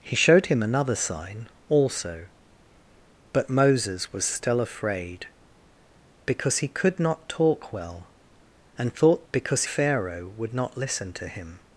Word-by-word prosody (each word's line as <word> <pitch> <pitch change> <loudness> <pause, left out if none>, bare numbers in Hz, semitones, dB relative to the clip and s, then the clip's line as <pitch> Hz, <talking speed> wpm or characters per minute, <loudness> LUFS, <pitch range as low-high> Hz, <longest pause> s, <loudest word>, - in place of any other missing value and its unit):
He - - -6
showed 175 +4 +7
him 120 - +2
another 125 +3 0
sign, 100 +5 -5 0.2
also; 115 - +1 1.0
but - - 0
Moses 130 -9 +2
was 95 -1 -2
still 120 -1 0
afraid, 95 -6 -5 1.0
because - - 0
he 145 - -1
could 190 +6 0
not 160 -1 -1
talk 160 -2 +1
well 85 +1 -11 0.7
and 120 0 -3
thought 165 +1 +4
because 135 0 0
Pharaoh 100 - -1
would 115 +1 -7
not 125 0 -4
listen 125 -8 -4
to 90 - -10
him. 85 -1 -14
120 Hz, 135 wpm, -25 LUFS, 90-140 Hz, 1.0 s, showed